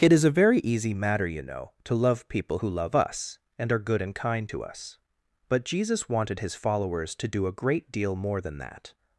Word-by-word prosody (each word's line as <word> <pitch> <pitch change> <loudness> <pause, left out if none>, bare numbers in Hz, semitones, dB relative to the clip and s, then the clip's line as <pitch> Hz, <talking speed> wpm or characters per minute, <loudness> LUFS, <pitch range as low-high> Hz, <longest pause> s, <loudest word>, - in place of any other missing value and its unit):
It 165 0 +9
is 160 -2 +9
a 155 - +8
very 205 - +7
easy 115 -2 0
matter, 105 -1 +1
you 80 -3 -7
know, 65 - -11
to - - -3
love 120 0 +2
people 105 - -3
who 110 - -2
love 85 -2 -3
us, - - +1 0.2
and 115 +1 -2
are 115 -2 0
good 110 -1 +3
and 95 +1 -5
kind 115 0 -2
to - - -6
us; - - -11 0.5
but 125 -1 +2
Jesus 210 - -1
wanted 110 -2 -1
his 100 -5 -4
followers 95 -7 -2
to 120 - -4
do 100 -4 -1
a 95 - -4
great 135 +3 -1
deal 100 -3 -1
more 100 0 -2
than 75 -6 -9
that." 60 -2 -13
110 Hz, 220 wpm, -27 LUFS, 95-125 Hz, 0.5 s, It